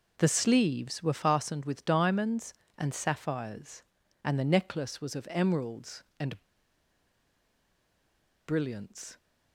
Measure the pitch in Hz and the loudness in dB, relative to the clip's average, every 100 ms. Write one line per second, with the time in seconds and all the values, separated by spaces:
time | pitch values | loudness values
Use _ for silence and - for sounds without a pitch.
0 | _ - 160 - 226 254 190 123 123 - | _ 2 4 4 4 4 4 0 -6 -2
1 | 165 139 156 151 - 151 139 139 - 160 | -2 2 2 2 0 -6 -4 -4 2 4
2 | 175 196 214 226 - - _ - 147 - | 4 2 0 -4 -6 -18 _ -6 -4 -2
3 | - 143 - 131 110 104 143 - _ _ | -2 -2 -2 -4 -6 -10 -14 -20 _ _
4 | _ _ - 139 135 185 - 160 135 - | _ _ 0 0 4 2 2 -8 -6 -8
5 | 143 143 - 170 185 165 120 113 - - | -8 -8 -4 0 2 2 -2 -8 -14 -18
6 | _ _ 135 113 _ _ _ _ _ _ | _ _ -6 -6 _ _ _ _ _ _
7 | _ _ _ _ _ _ _ _ _ _ | _ _ _ _ _ _ _ _ _ _
8 | _ _ _ _ - 156 139 110 101 - | _ _ _ _ -2 0 0 -4 -10 -14
9 | - - _ _ _ | -16 -18 _ _ _